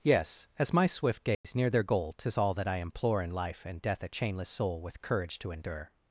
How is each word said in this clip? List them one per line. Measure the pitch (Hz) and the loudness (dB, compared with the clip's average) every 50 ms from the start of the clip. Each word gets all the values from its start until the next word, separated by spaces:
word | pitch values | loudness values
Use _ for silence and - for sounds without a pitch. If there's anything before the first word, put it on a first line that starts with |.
| _ | _
Yes, | 147 135 92 80 - - - - _ _ | 6 6 6 4 0 -4 -6 -8 _ _
as | - 147 - - | -2 0 2 4
my | 170 185 | 4 4
swift | 175 - - - 123 117 - _ | 4 2 2 2 0 0 0 _
gaze | - 107 - - - - | 0 0 0 -2 -4 0
near | 123 127 123 | 2 2 4
their | 107 117 101 | 4 2 2
goal | - 113 95 82 78 - | 4 2 2 2 -2 -8
'Tis | - - 120 104 | -4 -4 -2 0
all | 123 101 101 92 | 2 2 2 2
that | 98 95 | 0 -2
I | 101 92 | -2 -2
implore | 92 87 87 - - - 117 110 98 | -2 -4 -6 -4 -2 0 2 2 2
In | 87 85 | 0 -2
life | 87 90 87 87 - - - | -2 -2 -4 -4 -6 -8 -10
and | 87 90 82 | -10 -10 -4
death | - 107 98 - - | -2 -2 -2 -2 -4
a | 92 | -8
chainless | - - 123 107 95 92 101 - | -4 -2 -2 -2 -2 -2 -4 -4
soul | - - 113 95 85 82 | -2 0 0 -2 -2 -4
With | 85 85 - - | -8 -10 -12 -12
courage | - - 123 101 87 82 - - | -4 -2 0 0 0 -2 -8 -8
to | - 95 | -6 -8
endure! | 82 78 - 92 82 76 76 - _ _ _ _ | -8 -6 -6 -6 -6 -8 -10 -12 _ _ _ _